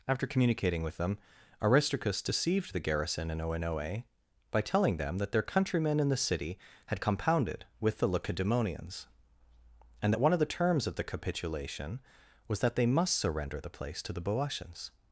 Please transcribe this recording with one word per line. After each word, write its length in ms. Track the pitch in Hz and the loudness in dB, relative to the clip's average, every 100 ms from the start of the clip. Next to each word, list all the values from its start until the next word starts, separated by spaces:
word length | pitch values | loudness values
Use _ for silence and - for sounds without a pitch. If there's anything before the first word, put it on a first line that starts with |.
| - | -2
After 200 | 135 131 | -2 0
communicating 560 | 131 123 113 92 85 | 4 4 4 2 2
with 140 | 80 - | -2 -2
them, 200 | 87 101 - - - - | -2 -2 -8 -20 -20 -2
Aristarchus 600 | 107 131 143 - 107 - | 4 4 4 -2 -2 -2
deceived 520 | - - - 190 - | -2 0 0 0 0
the 60 | 90 | -4
garrison 500 | 80 76 76 - 82 | 0 0 0 -2 -2
in 100 | 80 | -2
Oenoe 640 | 82 82 85 80 76 107 - _ _ _ _ | -2 -2 -2 -2 -4 -6 -8 _ _ _ _
by 120 | 110 | -2
telling 360 | - 196 175 80 | 2 2 2 0
them 200 | 71 92 | -2 -2
that 120 | 101 | 0
their 120 | 113 | 0
countrymen 560 | - 190 190 170 156 151 | 2 0 2 0 2 2
in 100 | 143 | 2
the 80 | 131 | 2
city 400 | - 82 76 95 - - - | 0 -2 -2 -8 -14 -20 -6
had 140 | 95 | -2
compounded 680 | - 98 - 165 95 - - _ | 0 0 2 2 2 -4 -12 _
with 180 | 107 - | -2 2
the 100 | 110 | 2
Lacedaemonians, 960 | 90 - 90 92 123 107 - 87 - - - _ _ - - - - - - | 2 0 -2 0 2 0 -4 -10 -12 -16 -20 _ _ -20 -20 -20 -20 -20 -2
and 100 | 104 | 2
that 100 | 107 | 4
one 140 | 143 | 4
of 60 | 175 | 4
the 60 | 151 | 0
terms 400 | - 175 165 104 | 2 2 2 0
of 100 | 87 | -4
the 80 | |
capitulation 960 | - 87 92 - 85 78 69 - 73 123 - - - _ - | -6 -4 -4 -4 -4 -4 -6 -8 -6 -8 -12 -20 -20 _ -6
was 120 | 107 | 0
that 160 | 123 - | 0 2
they 100 | 120 | 2
must 320 | 139 180 - | 4 2 0
surrender 420 | 92 76 73 76 | 0 0 -4 -6
the 100 | 73 | -10
place 320 | - 71 - | -10 -10 -8
to 100 | - | -8
the 100 | 87 | -4
Boeotians. 720 | 90 113 143 - 85 - - _ _ | -2 -2 -2 -6 -10 -12 -14 _ _